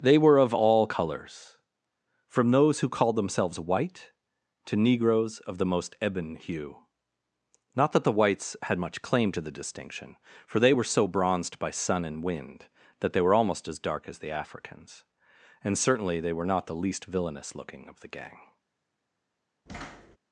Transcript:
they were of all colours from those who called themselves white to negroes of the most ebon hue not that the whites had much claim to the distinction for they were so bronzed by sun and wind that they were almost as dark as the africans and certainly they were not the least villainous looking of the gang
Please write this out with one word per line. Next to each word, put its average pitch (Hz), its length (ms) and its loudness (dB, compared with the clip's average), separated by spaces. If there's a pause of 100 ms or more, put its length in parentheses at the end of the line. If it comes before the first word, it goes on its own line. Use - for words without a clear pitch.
they 143 140 8
were 151 220 8
of 127 120 6
all 110 360 4
colours - 720 -6 (720)
from 120 220 2
those 143 280 4
who 135 80 0
called 117 300 0
themselves 98 420 -2
white 92 540 -4 (520)
to - 120 -2
negroes 113 640 2
of 95 160 -10
the 95 80 0
most 90 360 -2
ebon 90 360 -4
hue 73 480 -10 (880)
not 139 160 2
that 151 140 0
the 123 80 2
whites 104 480 0
had 101 160 -2
much 87 240 -8
claim 113 300 0
to 85 100 -6
the 78 80 -10
distinction - 680 -14 (280)
for - 140 -4
they 123 120 6
were 127 140 2
so 107 240 2
bronzed 90 500 -2
by 80 120 -4
sun 90 340 -2
and 78 180 -8
wind 76 440 -8 (340)
that 95 140 -4
they 95 80 2
were 92 120 4
almost 104 340 0
as 80 100 -10
dark 78 280 -6
as 71 120 -14
the 78 120 -10
africans - 760 -14 (580)
and 101 140 -2
certainly 101 420 0
they 85 140 -4
were 85 120 -4
not 92 200 0
the 92 100 -8
least 90 300 -6
villainous 85 480 -6
looking 67 340 -16
of - 140 -20
the - 60 -20
gang - 440 -18 (1800)